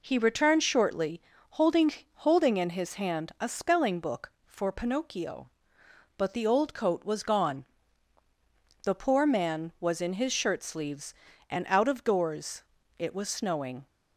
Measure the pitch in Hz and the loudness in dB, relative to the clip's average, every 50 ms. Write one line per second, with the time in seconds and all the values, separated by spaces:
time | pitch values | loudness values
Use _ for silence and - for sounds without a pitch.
0 | _ - 262 247 220 226 220 - 302 302 320 320 302 - - 254 208 - - - | _ -2 0 2 2 2 2 4 4 4 4 4 2 2 2 2 2 2 0 -2
1 | 160 151 165 - _ _ _ _ _ _ - - 311 320 320 339 320 302 - - | -4 -4 -4 -10 _ _ _ _ _ _ 0 4 4 4 6 6 4 4 0 -4
2 | _ _ _ - - 302 330 349 320 262 214 185 175 175 170 190 180 - - - | _ _ _ -2 2 4 4 6 6 4 2 2 0 -2 -2 -4 -6 -6 -6 -6
3 | 202 180 170 156 160 - - _ - 240 - - - - 339 349 302 214 180 170 | -4 -2 -2 -4 -6 -8 -8 _ -8 -6 -6 -6 0 2 2 4 4 0 0 -2
4 | - 151 120 - - - _ _ _ _ - - 202 190 190 - 233 240 254 294 | -4 -6 -6 -6 -10 -18 _ _ _ _ -8 -4 -4 -4 -4 -4 -4 -2 -2 -4
5 | 320 _ - 190 165 151 - - 131 - _ _ _ _ _ _ _ - - - | -6 _ -8 -8 -8 -8 -10 -12 -16 -20 _ _ _ _ _ _ _ -20 -20 -20
6 | _ _ _ - 196 190 - 233 220 214 233 277 302 294 - - 226 185 170 - | _ _ _ -4 -4 -2 -2 -2 0 2 2 2 2 -2 -4 -2 -2 -2 -2 -2
7 | - 196 214 202 - - 214 202 180 151 139 135 131 _ _ _ _ _ _ _ | -4 -6 -6 -4 0 0 0 2 2 0 -2 -6 -12 _ _ _ _ _ _ _
8 | _ _ _ _ _ _ _ _ _ _ _ _ _ _ _ _ - 202 190 - | _ _ _ _ _ _ _ _ _ _ _ _ _ _ _ _ -4 -4 -4 -2
9 | - 269 262 269 302 302 254 202 175 165 160 156 160 165 _ _ 175 170 170 165 | 0 2 2 4 4 4 2 2 0 0 -2 -4 -6 -10 _ _ -2 -2 0 0
10 | 175 175 185 190 254 262 247 - - 220 180 - - - - 165 151 147 143 143 | -2 -4 -2 -2 -2 -2 -2 0 0 0 -2 -2 -6 -10 -8 -6 -6 -6 -6 -10
11 | - - - _ - - - _ _ _ 190 180 180 - 190 196 220 277 277 240 | -12 -18 -18 _ -20 -20 -20 _ _ _ -6 -6 -2 2 2 4 4 2 -2 -2
12 | _ - 208 180 170 160 156 151 147 - - - _ _ _ _ _ _ _ - | _ 0 2 2 0 -2 -4 -8 -10 -12 -12 -14 _ _ _ _ _ _ _ -8
13 | 170 160 - 190 202 - - - 233 190 165 147 139 127 127 127 135 _ _ _ | -8 -6 -6 -6 -8 -6 -6 -4 -2 -2 -2 -2 -4 -8 -10 -12 -16 _ _ _
14 | _ _ _ | _ _ _